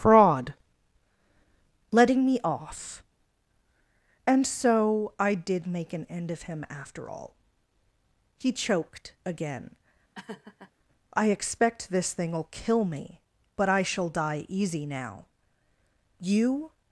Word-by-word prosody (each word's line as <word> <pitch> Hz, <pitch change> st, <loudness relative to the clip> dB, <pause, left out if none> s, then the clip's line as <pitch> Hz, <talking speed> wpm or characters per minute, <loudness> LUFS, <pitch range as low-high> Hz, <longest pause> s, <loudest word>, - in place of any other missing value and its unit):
"Fraud.... 170 Hz, -, +8 dB, 1.4 s
Letting 250 Hz, +3 st, +7 dB
me 260 Hz, -2 st, +3 dB
off.... -, -, -6 dB, 1.2 s
And 265 Hz, +1 st, +5 dB
so 215 Hz, -3 st, +2 dB
I 205 Hz, +1 st, +3 dB
did 180 Hz, 0 st, -4 dB
make 175 Hz, -2 st, -6 dB
an 165 Hz, -3 st, -7 dB
end 175 Hz, 0 st, -7 dB
of 165 Hz, -, -9 dB
him 155 Hz, -4 st, -9 dB
after 145 Hz, -1 st, -13 dB
all...." -, -, -14 dB, 1.0 s
He 255 Hz, -2 st, -1 dB
choked 185 Hz, -9 st, -3 dB
again.... 160 Hz, -5 st, -8 dB, 1.4 s
"I 215 Hz, -, +2 dB
expect 230 Hz, +2 st, 0 dB
this 185 Hz, -2 st, 0 dB
thing'll 165 Hz, -3 st, -5 dB
kill 230 Hz, -1 st, 0 dB
me, 170 Hz, 0 st, -8 dB, 0.3 s
but 200 Hz, -2 st, +1 dB
I 190 Hz, 0 st, +4 dB
shall 180 Hz, -1 st, -2 dB
die 155 Hz, -2 st, -3 dB
easy 185 Hz, -6 st, -3 dB
now. 130 Hz, -5 st, -9 dB, 0.9 s
You 245 Hz, -, 0 dB
185 Hz, 110 wpm, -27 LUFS, 165-220 Hz, 1.4 s, Fraud